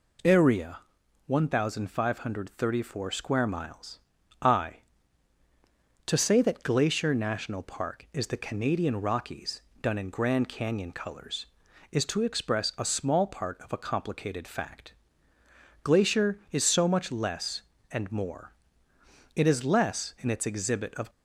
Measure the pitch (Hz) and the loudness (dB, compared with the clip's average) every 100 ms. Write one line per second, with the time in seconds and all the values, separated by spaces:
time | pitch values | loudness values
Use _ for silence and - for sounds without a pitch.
0 | _ _ 170 185 151 104 80 85 _ _ | _ _ 6 8 8 6 -2 -14 _ _
1 | _ _ - 139 156 123 107 107 104 - | _ _ -2 0 2 0 0 -2 -4 0
2 | 117 120 123 104 95 - 117 117 113 104 | 0 0 -4 -6 -8 -2 0 0 -4 -6
3 | 95 - - 135 117 87 80 - - - | -6 -6 -2 0 0 -2 -8 -14 -18 -20
4 | _ _ _ _ 131 110 80 - _ _ | _ _ _ _ 4 4 2 -10 _ _
5 | _ _ _ _ _ _ _ _ _ _ | _ _ _ _ _ _ _ _ _ _
6 | - 156 - 220 254 - - 120 156 - | -2 -2 4 4 4 0 2 4 4 2
7 | 156 127 107 107 - 98 - - 85 - | 0 0 0 -4 -6 -8 -8 -6 -6 -6
8 | - 143 117 113 - 104 120 170 165 107 | -8 -6 -4 -6 -4 -2 0 2 0 0
9 | 101 120 - - - - _ _ 117 104 | 0 -2 -4 -10 -10 -10 _ _ -2 -2
10 | 95 - 120 131 120 - 113 113 87 - | -4 -2 2 2 0 -4 -4 -4 -6 -8
11 | - 73 - - - _ _ - - 151 | -10 -10 -8 -10 -10 _ _ -20 -4 -2
12 | - 202 226 - - 110 107 - 113 - | 0 0 0 -2 -2 0 0 -4 -4 -2
13 | 135 160 196 - 92 92 - - - 107 | 2 2 0 -4 -8 -8 -8 -8 -4 -4
14 | - 95 104 90 85 - 82 - - _ | -4 -8 -8 -8 -8 -10 -10 -12 -20 _
15 | _ _ _ _ _ - - - - 170 | _ _ _ _ _ -20 -20 -10 4 4
16 | 202 220 208 202 - 147 - - 175 185 | 6 2 0 -2 -6 0 2 4 4 2
17 | - 117 107 85 - - _ _ _ 120 | -2 -4 -2 -4 -6 -8 _ _ _ -6
18 | 98 107 92 73 - _ _ _ _ _ | -4 -4 -4 -8 -16 _ _ _ _ _
19 | - - - - 156 135 131 214 147 - | -20 -20 -8 2 4 4 4 4 2 -2
20 | - - 123 110 113 104 101 110 107 - | -10 -4 -2 -2 -4 -4 -2 -2 -2 -8
21 | 113 _ | -10 _